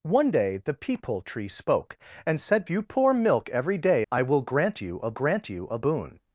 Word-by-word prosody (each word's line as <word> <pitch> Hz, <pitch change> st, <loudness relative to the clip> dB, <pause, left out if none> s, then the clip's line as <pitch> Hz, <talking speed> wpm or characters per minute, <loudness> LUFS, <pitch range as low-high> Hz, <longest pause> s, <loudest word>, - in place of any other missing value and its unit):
One 260 Hz, -, +4 dB
day 95 Hz, -, +1 dB
the 100 Hz, +10 st, -4 dB
peepul 240 Hz, -, -5 dB
tree 105 Hz, 0 st, -7 dB
spoke 95 Hz, -, -1 dB, 0.3 s
and 160 Hz, -1 st, +1 dB
said 210 Hz, +3 st, +2 dB
you 200 Hz, +6 st, -1 dB
pour 265 Hz, +5 st, +3 dB
milk 230 Hz, -3 st, +3 dB
every 180 Hz, +11 st, -1 dB
day 185 Hz, -, +4 dB
I 125 Hz, 0 st, +2 dB
will 140 Hz, +2 st, +3 dB
grant 145 Hz, -, 0 dB
you 90 Hz, -1 st, -7 dB
a 115 Hz, -, -5 dB
grant 145 Hz, -, -1 dB
you 90 Hz, -1 st, -8 dB
a 115 Hz, -, -5 dB
boon." 145 Hz, +5 st, -2 dB
145 Hz, 210 wpm, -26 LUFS, -, 0.3 s, One